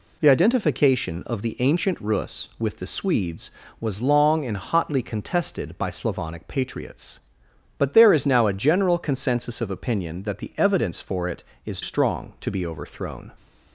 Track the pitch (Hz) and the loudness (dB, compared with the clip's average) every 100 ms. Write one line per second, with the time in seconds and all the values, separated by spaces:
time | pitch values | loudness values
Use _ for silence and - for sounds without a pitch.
0 | _ _ 151 135 202 240 165 123 139 123 | _ _ 4 6 4 4 0 4 4 4
1 | - 85 - 110 113 - 127 175 196 - | -2 -6 -4 -4 -4 0 2 2 0 -2
2 | 104 101 60 - - - 113 - - - | 0 -2 -2 -10 -14 -4 -4 -4 -8 -4
3 | 196 143 87 82 - - - - 113 98 | -2 0 -2 -6 -12 -16 -20 -6 -6 -2
4 | 127 147 151 160 131 104 - 165 - 143 | 2 4 4 2 -2 -6 0 -2 0 -2
5 | - 110 - 175 - - 78 85 92 - | -2 -6 -2 -2 -2 -6 -8 -4 -6 -2
6 | 113 95 80 82 - 135 127 - - - | -4 -2 -6 -8 -6 -4 -4 -6 -10 -14
7 | - - _ _ _ _ _ _ 139 226 | -16 -18 _ _ _ _ _ _ 4 8
8 | 226 156 139 127 110 98 120 180 190 175 | 8 6 4 4 4 2 2 2 2 0
9 | - 135 - 120 - - 101 95 - 107 | 0 -2 0 0 -2 -6 -4 -4 -2 -2
10 | 85 85 101 98 - - 190 196 98 - | -2 -4 -6 -6 -8 0 0 2 -2 -4
11 | - 92 87 73 - - - 95 - - | -4 -2 -2 -6 -12 -14 -10 -8 -4 0
12 | 127 78 55 - - 95 85 78 76 - | 0 0 -8 -8 -4 -4 -4 -6 -10 -8
13 | 90 62 120 - _ _ _ | -8 -6 -12 -20 _ _ _